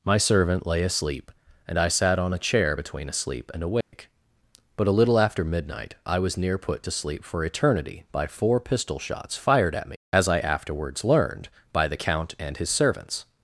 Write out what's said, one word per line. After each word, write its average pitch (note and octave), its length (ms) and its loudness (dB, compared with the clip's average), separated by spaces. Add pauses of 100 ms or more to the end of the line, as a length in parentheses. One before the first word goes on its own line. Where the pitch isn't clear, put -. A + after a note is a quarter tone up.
"My G2+ 140 4
servant F#2 480 4
lay E2+ 160 0
asleep, D2+ 500 -2 (360)
and E2+ 100 -2
I E2+ 100 4
sat F#2 300 2
on F#2 160 0
a F2+ 60 -4
chair F2 360 2
between C#2+ 360 -8
asleep C2+ 440 -6
and E2 120 -6
awake; - 440 -4 (680)
but G#2 100 2
a G2 80 4
little A#2 240 6
after G#2 240 2
midnight, D#2+ 540 -4 (100)
I F2+ 140 0
was F#2 160 -2
near F#2 200 0
put - 280 -6
to F2 80 -6
sleep - 340 -6
for E2 180 -4
eternity F2 680 0
by D2 160 -2
four A#2 320 0
pistol A2+ 400 -4
shots - 380 -8
fired G#2 360 2
at - 160 -6
me, E2+ 60 -12 (180)
as F#2 140 4
I F2 100 4
afterwards D2 680 -4
learned, G#2+ 460 0 (240)
by D#2 140 2
the D2+ 100 -4
count D#2+ 460 -2
and D2 160 -6
his E2+ 140 -4
servants. - 540 -2 (180)